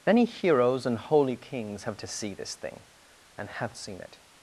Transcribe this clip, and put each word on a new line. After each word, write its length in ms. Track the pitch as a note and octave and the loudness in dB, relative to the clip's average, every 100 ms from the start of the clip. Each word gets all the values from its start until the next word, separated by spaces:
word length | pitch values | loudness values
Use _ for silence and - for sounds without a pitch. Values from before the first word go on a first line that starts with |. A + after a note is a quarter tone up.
Many 200 | - A3+ | 6 4
heroes 600 | A#3 - F3+ C3+ B2 C3 | 4 2 4 6 6 2
and 120 | B2 A2+ | -2 -4
holy 380 | - D3+ C3+ | 2 4 4
kings 480 | A#2 - B2+ G#2+ G2+ | -2 -8 -8 -8 -8
have 160 | - G2+ | -8 -10
to 80 | G#2 | -12
see 260 | - G#2+ | -8 -8
this 220 | F#2+ - | -8 -12
thing, 260 | - - - - _ _ _ _ - | -10 -12 -14 -20 _ _ _ _ -14
and 120 | G2+ | -12
have 260 | - A#2+ - | -8 -8 -8
seen 220 | - F2+ | -14 -14
it. 200 | - - _ _ | -16 -20 _ _